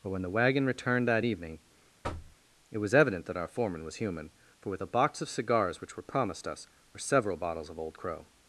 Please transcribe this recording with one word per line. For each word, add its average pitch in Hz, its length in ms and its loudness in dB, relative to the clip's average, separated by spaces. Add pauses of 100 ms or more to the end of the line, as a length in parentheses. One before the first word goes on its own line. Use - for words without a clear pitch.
But 101 80 -6
when 95 140 -2
the 90 60 -4
wagon 127 360 4
returned 123 420 2
that 113 180 4
evening, 85 360 -4 (1120)
it 113 80 -6
was 104 160 2
evident 120 320 6
that 87 100 -4
our 85 120 -4
foreman 90 360 -2
was 78 120 -10
human, 82 340 -4 (300)
for 104 100 -6
with 92 100 -6
a 95 60 -4
box 127 340 0
of - 80 -6
cigars 107 520 0
which - 160 -12
were - 60 -10
promised 113 440 -2
us - 220 -8 (240)
were - 60 -16
several 104 380 2
bottles 82 340 -4
of 80 80 -12
Old 80 200 -8
Crow. 82 300 -8 (220)